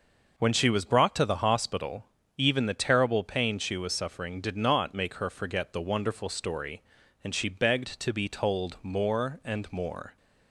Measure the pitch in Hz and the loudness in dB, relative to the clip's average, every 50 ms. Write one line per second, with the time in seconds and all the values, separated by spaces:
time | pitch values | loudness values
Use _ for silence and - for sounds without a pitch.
0 | _ _ _ _ _ _ _ _ 117 117 117 - - 123 110 101 95 - 123 120 | _ _ _ _ _ _ _ _ 2 2 2 4 4 4 4 2 2 4 6 6
1 | 151 196 _ - 147 104 98 95 - 107 113 117 - - - 90 80 69 71 110 | 6 4 _ 0 0 0 2 2 4 4 4 2 0 -4 -6 -6 -6 -6 -8 -10
2 | - _ _ _ _ _ _ - 135 139 135 135 120 107 98 - - - 131 123 | -14 _ _ _ _ _ _ 2 2 2 4 2 0 0 -2 -2 2 4 4 4
3 | 127 120 117 107 95 - - 131 120 113 104 98 - - 101 92 92 90 - - | 6 4 2 0 0 0 -2 0 0 0 0 -2 -4 -4 -4 -4 -2 -4 -4 -4
4 | 95 85 - - 90 85 90 92 92 110 90 104 107 123 147 135 90 - - 98 | -4 -6 -6 -8 -8 -6 -6 -4 -6 -4 -2 0 2 2 2 2 0 -2 -2 -4
5 | 95 90 - - 101 90 - - 104 90 87 92 85 - - 87 85 92 104 107 | -4 -4 -2 -4 -6 -6 -4 -6 -6 -2 -2 -4 -4 -2 -4 -4 -2 0 0 0
6 | 101 110 104 - 104 95 - - - 95 82 73 73 71 80 - _ _ _ _ | 0 -2 -2 -2 -8 -6 -6 -4 -4 -4 -4 -4 -6 -8 -10 -14 _ _ _ _
7 | _ _ _ _ - 101 92 - - 101 95 - 120 113 123 127 127 - - _ | _ _ _ _ -8 -6 -4 -2 -4 -4 0 2 2 4 4 2 -2 -8 -10 _
8 | - 127 110 107 101 101 - - - 104 98 92 92 87 - - - 95 92 98 | -4 -2 -2 0 -2 -4 -2 0 0 0 2 0 -2 -4 -6 -10 -10 -4 -2 0
9 | 101 104 107 113 123 131 143 - _ 120 110 104 98 - - 90 90 82 - - | 0 2 0 0 -2 -4 -6 -10 _ -4 -4 -4 -4 -6 -6 -4 -4 -4 -6 -8
10 | - - _ _ _ _ _ _ _ _ | -12 -14 _ _ _ _ _ _ _ _